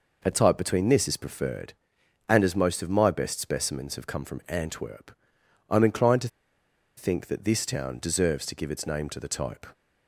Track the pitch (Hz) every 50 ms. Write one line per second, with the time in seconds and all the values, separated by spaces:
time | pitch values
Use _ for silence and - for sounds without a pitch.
0 | _ _ _ _ _ 95 - - 117 92 80 - 87 - - 90 92 110 139 113
1 | - - 71 - - - - - - 65 60 50 50 - - _ _ _ _ _
2 | _ _ _ _ _ - 110 110 98 92 87 101 90 90 87 - 90 85 98 104
3 | 107 98 80 - 65 - - - - _ 73 67 - - 76 65 67 71 - -
4 | - - - 78 67 - - 64 - - 80 87 80 80 - - 67 55 52 -
5 | _ - - _ _ _ _ _ _ _ _ _ _ _ - 110 113 110 104 -
6 | 123 120 123 123 - 120 _ _ _ _ _ _ _ _ _ _ _ _ _ -
7 | - 101 90 85 - - - - 101 104 110 - - - - 69 65 65 62 58
8 | - 85 80 90 92 85 78 69 - - - - 80 71 71 - - - 76 76
9 | 76 71 - - - 71 - - 71 62 - - - - - _ _ _ _ _
10 | _